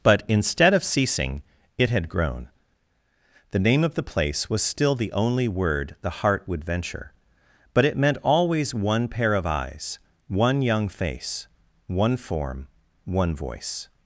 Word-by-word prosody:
But, 105 -1 +6
instead 115 - +5
of 195 - +4
ceasing, 75 - +1 0.3
it 125 -1 +4
had 95 -9 -1
grown. 70 -8 -3 1.0
The 100 - 0
name 120 +10 +4
of 165 -3 0
the - - -2
place 75 0 -1
was 110 -5 +1
still 140 +7 +2
the 110 -6 -3
only 120 +5 +1
word 85 -9 -2
the - - -3
heart 100 -2 0
would 85 -5 -5
venture; 85 +1 -6 0.6
but 125 - +6
it 150 - +1
meant 140 0 +3
always 160 -4 +2
one 110 +2 0
pair 115 -2 0
of 95 -4 0
eyes, 75 -6 -4 0.3
one 120 +8 +2
young 110 -5 +1
face, 85 - -5 0.4
one 105 +7 +1
form, 70 - -6 0.4
one 90 -3 -1
voice. - - -7
105 Hz, 155 wpm, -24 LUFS, 85-125 Hz, 1.0 s, But